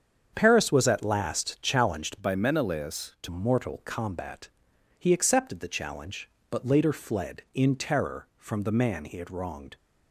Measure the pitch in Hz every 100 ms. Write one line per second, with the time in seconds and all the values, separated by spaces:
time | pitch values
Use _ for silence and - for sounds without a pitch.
0 | _ _ _ - 220 233 - 139 123 107
1 | 104 104 85 - - - - 131 117 76
2 | 78 - 98 95 117 160 110 78 73 -
3 | - _ - 87 110 127 - 67 - -
4 | 110 80 69 67 - _ _ _ _ _
5 | 180 175 - 262 262 85 85 - 73 73
6 | 78 - - _ _ 113 117 143 160 139
7 | - 101 73 - _ - 131 131 - 143
8 | 80 65 - _ - 110 101 113 123 82
9 | 76 87 87 90 90 73 69 - _ _
10 | _